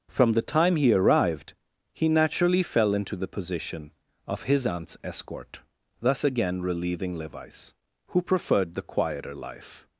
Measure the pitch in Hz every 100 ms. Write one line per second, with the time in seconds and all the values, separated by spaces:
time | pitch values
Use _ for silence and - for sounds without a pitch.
0 | _ - 117 113 - 156 180 165 135 101
1 | 98 151 95 78 - _ _ _ _ -
2 | 160 160 156 - 175 185 180 123 107 101
3 | 101 92 92 - 90 87 - 82 76 _
4 | _ _ - 101 - 139 117 87 82 -
5 | 92 - - 78 - - _ _ _ _
6 | 120 135 147 123 92 90 90 87 87 87
7 | 92 85 78 67 64 - - _ _ _
8 | _ 180 - 185 - 107 90 87 - -
9 | 82 73 69 71 64 64 - - _